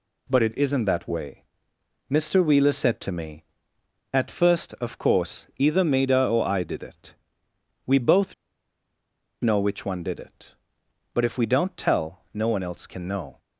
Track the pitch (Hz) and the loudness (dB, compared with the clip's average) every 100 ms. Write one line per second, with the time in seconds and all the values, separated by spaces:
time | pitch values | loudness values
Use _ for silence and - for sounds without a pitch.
0 | _ _ - 127 113 - 143 139 101 87 | _ _ 0 2 2 0 0 0 0 0
1 | - 85 71 - _ _ _ _ _ _ | -2 -6 -6 -12 _ _ _ _ _ _
2 | _ 143 - 190 165 143 143 135 131 110 | _ -2 0 0 4 4 4 2 0 0
3 | - 87 80 76 _ _ _ _ _ _ | -6 -6 -8 -12 _ _ _ _ _ _
4 | _ 135 131 - 175 170 - - 120 - | _ -4 -4 0 2 2 -2 -8 -8 -2
5 | 135 98 85 - - - 143 160 175 131 | 2 2 0 -8 -14 0 0 2 2 0
6 | 131 131 127 117 92 98 82 78 64 - | 2 2 2 0 0 -2 -2 -6 -10 -16
7 | - _ _ _ _ _ _ _ - 135 | -20 _ _ _ _ _ _ _ 0 2
8 | 120 190 196 - _ _ _ _ _ _ | 4 2 2 -10 _ _ _ _ _ _
9 | _ _ _ _ 117 104 101 - 101 92 | _ _ _ _ 0 2 0 -2 -6 -4
10 | 87 87 - _ - _ _ _ _ _ | -4 -8 -12 _ -20 _ _ _ _ _
11 | _ - 120 - 113 127 180 - - 110 | _ -2 0 0 2 2 0 -2 0 0
12 | 80 87 _ 104 113 104 90 87 - 92 | -2 -10 _ -4 -2 0 -4 -8 -10 -8
13 | 87 98 71 - _ | -4 -4 -6 -14 _